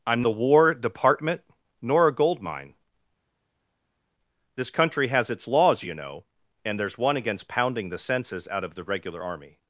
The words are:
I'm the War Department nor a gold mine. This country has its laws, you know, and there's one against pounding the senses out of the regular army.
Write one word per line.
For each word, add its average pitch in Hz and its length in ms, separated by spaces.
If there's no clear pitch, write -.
I'm 117 180
the 123 100
War 147 420
Department 135 680
nor 156 260
a 139 80
gold 151 260
mine. 71 340
This 127 120
country 156 380
has 123 220
its 110 180
laws, 143 340
you 82 120
know, 73 320
and 104 120
there's 101 200
one 135 180
against 107 320
pounding 123 400
the 87 100
senses - 520
out 95 160
of 80 100
the 90 80
regular 90 400
army. 76 360